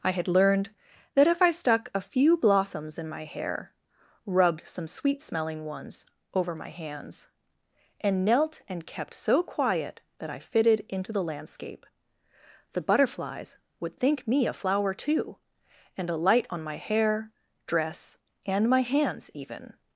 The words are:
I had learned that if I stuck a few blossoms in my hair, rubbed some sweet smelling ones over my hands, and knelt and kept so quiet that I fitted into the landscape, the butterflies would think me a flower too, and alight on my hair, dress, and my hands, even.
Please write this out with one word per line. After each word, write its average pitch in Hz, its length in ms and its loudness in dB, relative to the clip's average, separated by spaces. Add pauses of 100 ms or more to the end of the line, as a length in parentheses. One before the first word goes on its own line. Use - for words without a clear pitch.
I 190 80 2
had 175 160 -2
learned 196 420 4 (460)
that 285 120 8
if 339 140 2
I 349 100 4
stuck 226 420 0
a 196 80 0
few 294 360 4
blossoms 196 600 2
in 160 100 -6
my 156 180 -10
hair, - 480 -6 (520)
rubbed 180 420 2
some 165 200 -6
sweet 277 340 -2
smelling 160 440 -4
ones 143 400 -10 (280)
over 175 220 0
my 156 140 -10
hands, 147 580 -10 (720)
and 190 260 0
knelt 277 420 2
and 175 200 -8
kept - 260 -10
so 294 300 0
quiet 196 580 -2 (160)
that 156 120 -8
I 139 100 -10
fitted 220 500 2
into 190 220 -4
the 202 120 -2
landscape, 151 600 -8 (880)
the 180 80 -2
butterflies 180 760 0 (220)
would - 180 -6
think 285 300 0
me 247 200 2
a 127 60 -2
flower 196 400 0
too, - 440 -2 (600)
and 175 120 -4
alight 170 400 2
on 165 140 -6
my 151 140 -8
hair, 214 540 0 (360)
dress, 160 500 -2 (280)
and 202 240 2
my 262 120 4
hands, 240 520 -2
even. - 400 -12 (220)